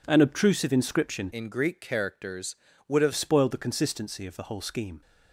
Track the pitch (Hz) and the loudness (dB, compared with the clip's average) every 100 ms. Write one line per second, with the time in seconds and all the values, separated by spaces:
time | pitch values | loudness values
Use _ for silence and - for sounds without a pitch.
0 | - 151 143 - 208 - 156 131 123 165 | 4 6 6 6 2 4 2 0 2 -2
1 | 147 - 98 113 113 110 156 180 - 113 | -2 -6 -8 -8 -10 -4 -4 -6 -6 -4
2 | 95 _ 98 92 95 - _ _ - 147 | -4 _ -12 -10 -10 -14 _ _ -2 2
3 | 147 127 - 151 131 131 123 - 151 - | 2 0 2 4 4 0 -4 -2 -4 -4
4 | 107 - 95 - 95 104 - 127 101 80 | -10 -10 -12 -12 -10 -10 -8 -8 -8 -12
5 | _ _ _ | _ _ _